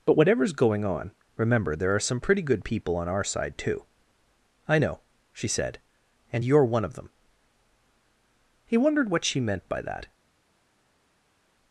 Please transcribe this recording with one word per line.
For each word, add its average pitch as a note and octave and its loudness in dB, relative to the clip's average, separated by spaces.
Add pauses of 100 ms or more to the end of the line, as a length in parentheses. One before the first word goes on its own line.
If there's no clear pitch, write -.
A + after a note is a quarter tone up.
But D3+ 6
whatever's G3 4
going G#2+ 2
on, F2 -4 (240)
remember A2 0
there F#2 0
are G#2 0
some B2 -4
pretty G3 0
good C#3+ 0
people G2 -4
on E2+ -4
our F#2+ -2
side, - -6
too." - -4 (800)
"I D#3 0
know," A2 0 (320)
she - -8
said. - -4 (520)
"And A#2 -2
you're C3+ 6
one A2+ 0
of C2+ -8
them." - -16 (1500)
He A#3 0
wondered C#4 2
what E3+ 0
she - -2
meant G#2 -4
by B1+ -4
that. - -10 (1600)